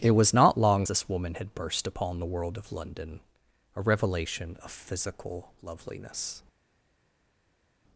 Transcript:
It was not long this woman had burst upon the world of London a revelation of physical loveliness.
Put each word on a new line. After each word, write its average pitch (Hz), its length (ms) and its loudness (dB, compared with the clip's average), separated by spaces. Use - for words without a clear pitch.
It 117 100 6
was 110 220 6
not 135 240 8
long 101 300 4
this - 240 -2
woman 90 280 -2
had 95 180 -10
burst - 320 -6
upon 90 340 -4
the 85 60 -4
world 87 320 -4
of - 160 -12
London 82 460 -10
a 101 60 -8
revelation 92 800 -2
of - 80 -16
physical - 920 -10
loveliness. - 800 -12